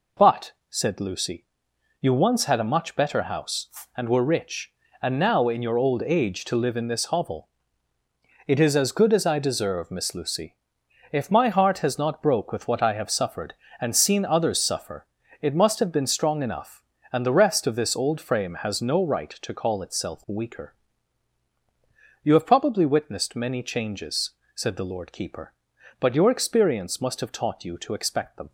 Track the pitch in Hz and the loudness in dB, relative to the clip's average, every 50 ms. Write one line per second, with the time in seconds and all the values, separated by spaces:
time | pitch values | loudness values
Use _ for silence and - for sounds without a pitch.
0 | _ _ _ - 202 190 - - - - _ _ _ _ - - - 113 95 - | _ _ _ 6 6 6 6 4 -12 -18 _ _ _ _ -6 -2 -2 -2 -2 -2
1 | 101 95 92 - - - 87 - _ _ _ _ _ _ _ _ _ _ _ _ | -6 -6 -4 -4 -6 -6 -6 -10 _ _ _ _ _ _ _ _ _ _ _ _
2 | - 131 127 127 170 233 254 226 - - 139 113 110 110 139 165 - - - - | 0 2 4 4 4 2 2 0 2 0 0 0 2 0 0 -2 -2 -2 -2 -2
3 | 143 147 - 117 92 90 92 80 - - - - - _ - - - _ _ - | -2 0 0 -4 -2 -2 -6 -8 -6 -6 -8 -8 -8 _ -18 -20 -20 _ _ -8
4 | 123 113 120 127 123 135 165 127 - - - - - _ _ _ _ _ _ _ | 0 2 2 2 4 2 0 0 -2 -8 -12 -12 -12 _ _ _ _ _ _ _
5 | - 127 127 135 175 226 233 156 123 120 117 117 120 117 117 120 131 135 127 113 | -4 -2 0 0 0 2 2 2 2 2 0 -2 -2 0 0 2 2 2 0 0
6 | 113 139 165 175 123 101 92 - - - - 117 117 123 117 120 117 117 117 113 | 0 0 0 0 0 0 -2 -8 -6 -2 -2 0 0 0 -2 -2 -4 -4 -4 -4
7 | - - - 175 - - 87 78 _ _ _ _ _ _ _ _ _ _ _ _ | -2 -2 -2 -2 -2 -4 -8 -12 _ _ _ _ _ _ _ _ _ _ _ _
8 | _ _ _ _ _ _ _ _ - - 139 131 160 151 139 147 135 127 - - | _ _ _ _ _ _ _ _ 0 0 4 6 6 4 6 2 2 2 4 4
9 | 220 220 220 196 - 170 151 147 139 139 120 110 107 98 92 87 82 _ 95 90 | 4 6 4 4 4 2 0 2 0 -2 0 0 0 0 0 -2 -4 _ -6 -6
10 | - - - 90 80 - - - 80 80 _ _ _ _ _ _ _ _ _ _ | -6 -6 -6 -6 -8 -6 -8 -8 -8 -12 _ _ _ _ _ _ _ _ _ _
11 | _ _ - 143 139 - 190 226 254 233 180 190 190 196 190 - - 143 123 - | _ _ -4 -4 -2 2 2 4 4 4 2 4 4 2 2 0 -2 -2 0 0
12 | 147 156 147 - - 151 131 104 - - - 104 - - 120 - 117 113 107 107 | -2 -4 -4 0 2 2 2 2 0 -4 -8 -8 -4 -4 0 0 0 0 0 -2
13 | 104 - - - 131 120 - - 82 76 - _ _ - - - 131 117 113 - | -4 -4 -2 -2 -2 -4 -4 -10 -12 -12 -14 _ _ -20 -10 -6 -6 -2 2 2
14 | - - 202 202 196 - 156 170 165 131 95 - - - 92 80 - - 76 73 | 2 2 2 0 2 2 2 2 2 0 0 0 -2 -2 -4 -4 -6 -12 -14 -14
15 | _ _ _ _ _ _ - _ - 147 139 165 202 220 214 - 226 180 160 151 | _ _ _ _ _ _ -16 _ -4 -2 2 4 2 2 2 0 -2 0 0 -2
16 | 135 127 - - - 156 151 151 139 113 87 71 - - - - _ _ _ _ | 0 0 -2 0 0 0 0 -2 -4 -4 -6 -8 -10 -14 -20 -20 _ _ _ _
17 | _ - - 123 123 123 127 170 214 190 - - - 139 110 120 113 - - 117 | _ -6 -4 -2 0 2 6 6 4 6 4 0 -2 0 0 0 -2 -2 -2 -2
18 | 131 143 160 151 - - 127 107 98 90 87 - - 110 98 - 117 120 143 185 | -2 -2 -2 -4 -2 -2 0 0 0 -4 -8 -6 -6 -4 -4 -2 -2 0 0 0
19 | 190 151 123 85 76 - - - - - 110 - - 117 110 98 87 - - - | 2 0 -2 -2 -4 -8 -14 -16 -12 -12 -10 -4 -2 -2 -2 -2 -6 -6 -6 -6
20 | - 87 80 - _ - 101 104 113 117 - - 76 - _ _ _ _ _ _ | -6 -6 -8 -10 _ -8 -6 -6 -6 -6 -8 -16 -16 -16 _ _ _ _ _ _
21 | _ _ _ _ _ _ _ _ _ _ _ _ _ _ _ _ _ _ _ _ | _ _ _ _ _ _ _ _ _ _ _ _ _ _ _ _ _ _ _ _
22 | _ _ _ _ _ 147 151 160 - - 240 269 285 294 226 196 170 139 135 151 | _ _ _ _ _ 6 6 6 8 6 6 6 6 2 2 2 2 4 4 2
23 | - _ 104 95 - - - 120 120 123 131 127 120 - - 123 113 107 101 92 | 0 _ -6 -6 -6 -6 -4 -4 -4 -2 -4 -4 -6 -4 -4 -4 -4 -4 -6 -8
24 | - 76 - - - - _ _ _ _ _ - - 120 98 - 98 92 92 90 | -8 -6 -6 -6 -6 -6 _ _ _ _ _ -6 -6 -4 -4 -4 -6 -6 -6 -8
25 | 85 - - - 98 - - - 80 - _ _ _ _ _ _ - - _ _ | -10 -12 -10 -10 -10 -8 -8 -14 -14 -16 _ _ _ _ _ _ -20 -20 _ _
26 | - 127 120 147 180 226 254 - - - - 233 208 170 123 104 90 87 - - | 0 2 4 4 4 4 2 0 -4 0 4 4 4 4 2 -2 -4 -6 -6 -4
27 | 127 127 - - 131 120 - - 127 110 - _ - 87 85 85 - - 107 - | -4 -4 -4 -4 -8 -8 -6 -4 -4 -4 -4 _ -10 -10 -10 -10 -6 -8 -6 -6
28 | - - _ 117 107 - _ - 80 - | -6 -4 _ -4 -6 -6 _ -14 -14 -12